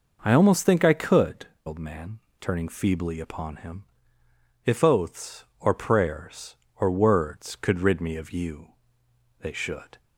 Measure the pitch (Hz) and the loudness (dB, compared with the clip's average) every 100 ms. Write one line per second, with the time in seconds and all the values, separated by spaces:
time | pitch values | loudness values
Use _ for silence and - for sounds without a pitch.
0 | _ _ 107 127 202 175 - 175 165 156 | _ _ 2 6 6 4 2 4 4 2
1 | - 175 80 - - _ - 80 80 78 | 4 4 4 -6 -20 _ -14 -12 -12 -12
2 | 82 110 _ _ - 87 82 - - 90 | -14 -16 _ _ -6 -4 -6 -2 0 0
3 | 87 80 78 - 80 76 85 98 - _ | -4 -8 -10 -10 -10 -12 -14 -14 -18 _
4 | _ _ _ _ _ _ - 117 160 120 | _ _ _ _ _ _ -4 2 4 4
5 | 82 - - - _ _ 107 95 - 110 | 0 -10 -16 -18 _ _ -2 0 2 2
6 | 85 78 - - - _ _ _ 98 92 | 2 -4 -16 -18 -20 _ _ _ -2 4
7 | 107 98 76 - - - - 90 95 85 | 4 4 0 -8 -16 -6 -4 0 0 0
8 | 82 80 80 90 85 73 - _ _ _ | -4 -8 -8 -8 -8 -10 -18 _ _ _
9 | _ _ _ _ 78 - - 76 - - | _ _ _ _ -10 -8 -8 -10 -12 -20
10 | _ | _